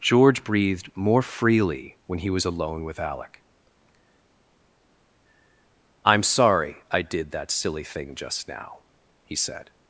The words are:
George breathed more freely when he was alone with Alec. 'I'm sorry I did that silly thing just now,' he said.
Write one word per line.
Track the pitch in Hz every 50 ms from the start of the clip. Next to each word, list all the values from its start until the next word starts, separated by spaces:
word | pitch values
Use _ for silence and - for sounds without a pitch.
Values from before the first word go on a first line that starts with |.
George | - - 120 123 131 139 131 - -
breathed | - 107 104 101 98 95 87 - - _
more | 95 98 107 113 127
freely | 127 - - - 120 113 113 110 104 87 73 67 - - - _ _
when | - 92 85
he | 82 98
was | 92 92 -
alone | 92 87 85 80 78 80 80 80
with | 80 78 -
Alec. | 80 76 71 62 - - - _ _ _ _ _ _ _ _ _ _ _ _ _ _ _ _ _ _ _ _ _ _ _ _ _ _ _ _ _ _ _ _ _ _ _ _ _ _ _ _ _ _ _ _ _ _ _ _ _ _ _ _ _ _
'I'm | 104 104 104 101
sorry | - - - 127 110 98 85 78 73 - - _ _
I | - 90
did | 87 - - 85 78 73
that | 76 78 71 -
silly | - - - 98 78 78 73
thing | - - 80 71 69 67
just | - 69 62 - - - -
now,' | 67 - - - - - _ _ _ _ _ _ _ _
he | _ _ -
said. | - - - - - - - _ _ _